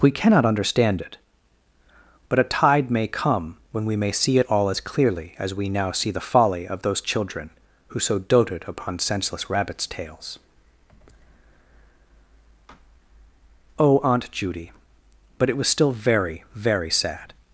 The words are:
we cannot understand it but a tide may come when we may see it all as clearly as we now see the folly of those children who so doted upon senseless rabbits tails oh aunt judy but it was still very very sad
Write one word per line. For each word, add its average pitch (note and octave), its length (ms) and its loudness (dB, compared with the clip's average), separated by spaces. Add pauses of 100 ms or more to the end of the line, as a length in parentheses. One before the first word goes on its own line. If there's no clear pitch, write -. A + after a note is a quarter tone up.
we C#3 80 6
cannot D#3+ 380 6
understand G#2+ 520 2
it - 180 -14 (1120)
but B2 100 2
a B2 60 4
tide C#3+ 440 2
may A2+ 180 0
come F#2 500 -2 (160)
when A2 120 -2
we A2 120 -2
may G2+ 160 -2
see C3 260 2
it B2+ 80 4
all G2+ 240 2
as G2 100 -2
clearly F#2 600 -2
as F#2+ 160 -6
we G2 160 -4
now G2 200 -2
see G#2+ 200 -4
the F#2 100 -6
folly F#2+ 460 2
of F#2+ 160 -8
those G2+ 180 -2
children - 480 -6 (400)
who B2 100 -8
so G#2+ 200 -2
doted G2 480 2
upon F2 320 -10
senseless - 500 -6
rabbits G2 380 -4
tails - 520 -14 (3500)
oh C#3 220 6
aunt B2 300 0
judy E2+ 420 -8 (680)
but B2+ 100 2
it B2 80 -2
was C#3 120 -2
still C#3+ 240 2
very G#2 520 0 (100)
very G#2 360 -2
sad - 460 -6 (180)